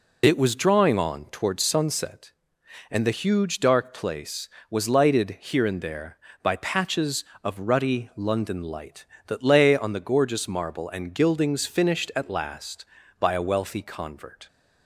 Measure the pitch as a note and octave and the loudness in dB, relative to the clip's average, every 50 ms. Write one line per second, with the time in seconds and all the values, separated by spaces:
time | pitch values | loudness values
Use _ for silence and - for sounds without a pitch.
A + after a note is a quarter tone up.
0 | _ _ _ _ - C3+ F3 - C3 B2 A2 - - F#3 G3+ G#3 G3+ E3 A2+ G2+ | _ _ _ _ 4 4 6 6 2 0 0 2 2 4 6 6 6 4 4 2
1 | E2+ E2 C#2 C#2+ D2 - - - A2+ G2+ F#2 - - - - D#3 D#3 D#3 - - | 0 -2 -4 -8 -12 -16 -8 -2 -2 -2 -2 -2 -2 0 2 2 0 0 -2 -4
2 | - - - - - - _ _ _ _ _ _ _ _ - - - _ - G#2+ | -6 -8 -12 -20 -20 -20 _ _ _ _ _ _ _ _ -20 -20 -16 _ -2 0
3 | A2+ A2+ A2 - - G3 G#3 G3+ G3+ F3+ - - - B2+ C3 B2 - - - - | 0 0 0 0 0 2 2 2 2 0 -2 2 4 4 4 4 2 -2 -12 -6
4 | - F#2+ D#2+ D2+ D2+ - - - - _ - - - _ A2 A2 G#2+ A2+ B2 C3+ | -6 -4 -4 -6 -8 -10 -12 -12 -12 _ -18 -20 -14 _ -4 -2 0 2 4 4
5 | C#3+ D3+ C#3 B2 G#2 G2 G2+ _ - - - C#3 A#2 G#2+ F#2+ F2+ F2 E2 D#2 D2+ | 6 6 4 4 2 0 -6 _ -10 -2 0 0 0 0 -2 -4 -6 -8 -8 -8
6 | D#2 D#2+ - _ _ - - _ - F#2+ F#2+ - - - - F#3+ F#3 - - F3 | -10 -14 -16 _ _ -20 -20 _ -2 -2 -2 -2 -6 -4 -2 -2 -2 -2 -2 -2
7 | D#3 D3 C3+ - - - - - - G2+ G2+ G2 F#2+ G#2+ B2 C3+ C3+ C3 B2+ A#2+ | -2 -2 -4 -6 -8 -10 -20 -6 -6 -6 -6 -4 0 0 2 2 2 0 -2 -2
8 | A#2 - _ G#2+ G2+ G#2+ A2 A2+ G#2+ G2+ F#2+ F2+ E2+ E2 D#2 D#2 D2+ - _ - | -4 -10 _ -4 -2 0 0 0 -2 -4 -6 -6 -6 -8 -8 -10 -12 -14 _ -20
9 | - _ - - _ - G#2+ - B2+ C3 C#3+ D3 C#3+ C#3+ C#3+ C3+ A2+ G#2+ G#2 G2 | -20 _ -20 -20 _ -10 -8 -2 4 6 6 8 8 6 4 4 0 -4 -4 -6
10 | F2+ - B2 C#3+ C#3 B2 A2+ A2 - - F#2+ F2+ F2 E2 D#2 E2 E2 - - F#2+ | -4 0 2 2 2 0 -2 -6 -6 -4 -4 -4 -4 -4 -6 -8 -8 -8 -8 -8
11 | F2+ F2 F2+ - D3+ E3 E3 D3+ D#3 D3 C#3+ C3+ - - - - F3 F3 E3+ - | -8 -8 0 2 2 2 2 2 0 0 0 -2 -4 -4 0 0 2 2 2 -2
12 | - - - C3+ C3+ - G2 E2+ D#2 D2+ C2+ C2+ - - - - - _ _ - | -4 -4 -6 -6 -6 -2 -4 -4 -4 -6 -10 -12 -14 -16 -16 -18 -20 _ _ -20
13 | - _ _ _ - F2+ F2+ F2+ F2 F#2 G2 G2 G2 - - G#2+ - - - - | -20 _ _ _ 0 0 0 0 0 0 0 0 0 -4 -8 -10 -10 -10 -10 -10
14 | E2+ D#2 D2 C#2 - C2+ - _ - _ _ _ _ _ _ _ _ | -10 -10 -10 -14 -18 -20 -18 _ -20 _ _ _ _ _ _ _ _